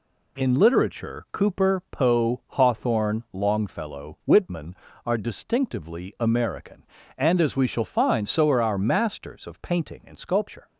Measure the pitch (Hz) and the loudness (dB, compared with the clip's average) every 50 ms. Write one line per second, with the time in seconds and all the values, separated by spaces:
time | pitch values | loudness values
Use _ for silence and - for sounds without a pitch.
0 | _ _ _ _ _ _ _ - 131 131 123 135 185 240 262 233 131 98 - - | _ _ _ _ _ _ _ -2 0 2 4 6 4 6 6 4 0 0 -4 -8
1 | - 76 67 73 - _ - - 196 208 - - 190 190 196 185 _ _ - - | -10 -10 -10 -12 -12 _ -2 0 0 0 2 2 0 2 2 -2 _ _ -4 0
2 | 135 123 120 120 117 117 123 - _ _ - - 131 127 117 - - 123 117 110 | 2 2 4 4 2 0 -2 -4 _ _ 0 2 2 2 2 0 -2 0 0 0
3 | 107 104 107 113 - _ - 95 101 101 107 107 107 98 - - 78 76 71 71 | 0 0 -2 -4 -6 _ -6 -2 0 0 2 0 -2 -4 -6 -8 -8 -8 -8 -10
4 | 73 76 80 _ _ - 151 208 185 - 90 80 76 82 92 _ - - - - | -12 -12 -14 _ _ 4 4 4 4 2 -10 -8 -8 -12 -14 _ -20 -20 -20 -10
5 | _ 120 120 117 98 117 - - - - 226 262 269 - - 101 76 80 82 85 | _ -2 -2 -2 -2 -4 -6 -6 -6 -2 0 0 0 -2 -4 -8 -8 -8 -8 -8
6 | 90 95 - _ 120 113 113 120 120 101 76 71 - - - - _ _ _ - | -8 -10 -4 _ 0 2 2 2 0 -2 -4 -8 -12 -16 -20 -20 _ _ _ -20
7 | - - - - 131 160 180 175 170 135 - 131 131 120 - 120 110 - - 220 | -20 -20 -8 -2 0 0 2 2 2 0 2 0 0 0 0 -2 -4 -2 0 0
8 | 254 285 165 113 104 - - - 156 151 135 120 117 110 104 98 98 117 151 196 | 0 2 0 0 -2 -2 0 2 2 4 4 2 2 2 0 0 0 0 2 0
9 | 233 220 - - - 127 107 - - 85 - _ - - 170 180 156 - - 60 | 0 -2 -4 -8 -14 -14 -14 -14 -14 -16 -14 _ -6 -2 -2 -2 -2 -4 -10 -16
10 | - - 80 - - - 175 208 208 - - - - _ _ | -16 -20 -20 -18 -6 -2 -2 -2 -2 -4 -12 -20 -20 _ _